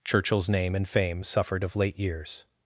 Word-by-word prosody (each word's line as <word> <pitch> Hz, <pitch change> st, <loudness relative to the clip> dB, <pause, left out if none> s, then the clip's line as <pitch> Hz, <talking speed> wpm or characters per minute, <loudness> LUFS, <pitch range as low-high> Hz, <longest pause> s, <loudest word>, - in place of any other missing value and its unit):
Churchill's 100 Hz, -4 st, +2 dB
name 95 Hz, -2 st, +1 dB
and 95 Hz, 0 st, -2 dB
fame 90 Hz, -2 st, 0 dB
suffered 95 Hz, 0 st, +2 dB
of 95 Hz, 0 st, -5 dB
late 100 Hz, -1 st, 0 dB
years. 80 Hz, -6 st, -4 dB
95 Hz, 180 wpm, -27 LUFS, 90-100 Hz, -, Churchill's